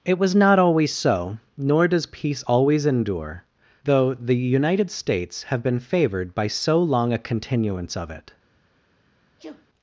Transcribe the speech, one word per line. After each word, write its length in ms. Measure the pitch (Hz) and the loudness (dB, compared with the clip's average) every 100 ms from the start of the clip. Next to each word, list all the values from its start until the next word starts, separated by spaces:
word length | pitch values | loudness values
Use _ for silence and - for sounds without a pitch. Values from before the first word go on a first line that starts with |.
It 140 | 180 180 | -2 0
was 160 | 190 | 2
not 240 | 202 196 190 | 4 6 6
always 340 | 180 160 147 | 4 4 0
so, 460 | - 143 95 87 110 _ | 0 0 0 -4 -10 _
nor 320 | - 139 151 175 | -4 0 2 2
does 200 | 175 151 | 0 -4
peace 360 | - 151 143 - | -8 -6 -6 0
always 380 | 120 139 151 | 2 4 2
endure, 580 | 143 127 104 87 78 82 _ _ _ _ | 2 0 -2 -4 -8 -14 _ _ _ _
though 300 | - 135 131 | 0 2 2
the 240 | 127 120 123 | -2 -2 0
United 520 | 127 135 151 190 190 | 2 0 2 0 -2
States 520 | - - 98 87 - | -4 -2 -2 -4 -12
have 180 | - 127 | -6 -4
been 200 | 127 123 | -2 -4
favored 520 | 127 180 135 95 90 | -2 0 0 0 -4
by 140 | 101 107 | -4 -4
so 340 | - - 165 | -2 0 0
long 300 | 175 123 120 | 2 0 0
a 80 | 117 | -2
continuance 760 | - 113 - 123 107 92 87 - | -4 -6 -2 -2 -2 -4 -8 -10
of 120 | 80 | -10
it. 240 | 78 - _ _ _ _ _ _ _ _ _ _ _ 320 - _ _ | -14 -18 _ _ _ _ _ _ _ _ _ _ _ -20 -20 _ _